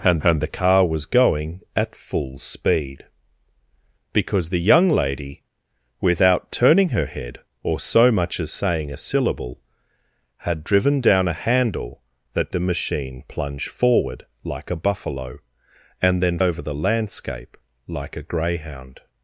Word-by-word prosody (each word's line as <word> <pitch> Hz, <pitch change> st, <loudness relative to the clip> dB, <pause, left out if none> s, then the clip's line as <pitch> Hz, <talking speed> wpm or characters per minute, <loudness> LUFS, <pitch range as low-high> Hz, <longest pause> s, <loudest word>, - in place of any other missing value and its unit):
And 90 Hz, -3 st, +4 dB
and 85 Hz, -3 st, +3 dB
the 75 Hz, -, -1 dB
car 95 Hz, +1 st, +3 dB
was 80 Hz, -2 st, -3 dB
going 85 Hz, -8 st, +2 dB
at -, -, -1 dB
full 65 Hz, -1 st, -5 dB
speed, 70 Hz, 0 st, -2 dB, 1.1 s
because 90 Hz, -4 st, 0 dB
the 90 Hz, -2 st, 0 dB
young 160 Hz, -, +6 dB
lady, 70 Hz, -, -1 dB, 0.6 s
without 90 Hz, 0 st, +3 dB
turning 165 Hz, +8 st, +5 dB
her 115 Hz, -, 0 dB
head -, -, -9 dB, 0.2 s
or -, -, -1 dB
so 120 Hz, +2 st, +5 dB
much 90 Hz, -6 st, -1 dB
as 80 Hz, -2 st, 0 dB
saying 80 Hz, -7 st, +1 dB
a 70 Hz, -, -8 dB
syllable, 60 Hz, 0 st, 0 dB, 0.8 s
had 80 Hz, -3 st, -4 dB
driven 120 Hz, +9 st, +3 dB
down 95 Hz, -6 st, +4 dB
a 85 Hz, -, +1 dB
handle 115 Hz, -, -1 dB, 0.3 s
that -, -, -2 dB
the 90 Hz, -, -1 dB
machine 70 Hz, -7 st, -2 dB
plunge 70 Hz, -1 st, -5 dB
forward 125 Hz, -1 st, +1 dB, 0.2 s
like 75 Hz, +3 st, -7 dB
a 90 Hz, -, -1 dB
buffalo 75 Hz, -8 st, -4 dB, 0.6 s
and 90 Hz, 0 st, +3 dB
then 90 Hz, -1 st, +1 dB
over 85 Hz, -2 st, 0 dB
the 75 Hz, -, -5 dB
landscape 95 Hz, -, -2 dB, 0.3 s
like -, -, -7 dB
a -, -, -7 dB
greyhound. 80 Hz, -6 st, -5 dB
85 Hz, 140 wpm, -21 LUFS, 75-100 Hz, 1.1 s, young